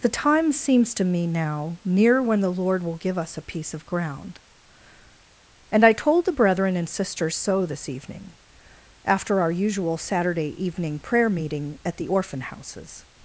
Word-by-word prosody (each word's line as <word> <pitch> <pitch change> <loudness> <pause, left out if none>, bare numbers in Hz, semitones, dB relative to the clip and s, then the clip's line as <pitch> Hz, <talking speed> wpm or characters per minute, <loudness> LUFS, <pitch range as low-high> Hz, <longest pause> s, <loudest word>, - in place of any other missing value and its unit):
The 240 - +3
time 300 +6 +3
seems 255 -5 +3
to 195 - +1
me 175 -2 0
now 160 -1 -3
near 225 +8 +5
when 220 -4 +2
the 190 -2 +1
Lord 185 0 -1
will 165 -1 -5
give 185 +2 -4
us 165 0 -5
a 160 - -9
piece 160 +1 -8
of 155 0 -10
ground, 175 +1 -6 1.3
and 215 +1 +5
I 225 - +11
told 310 +9 +2
the 375 - +2
brethren 195 - +3
and 170 -1 -3
sisters 170 -4 -3
so 190 -2 0
this 145 -2 -8
evening, 130 +1 -12 0.7
after 195 0 +2
our 165 - +2
usual 180 -2 -1
Saturday 175 -4 -2
evening 165 -4 -5
prayer 235 +6 +2
meeting 150 -5 -5
at 175 -1 -5
the - - -6
Orphan 190 -7 -2
Houses. - - -13
180 Hz, 170 wpm, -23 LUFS, 165-210 Hz, 1.3 s, I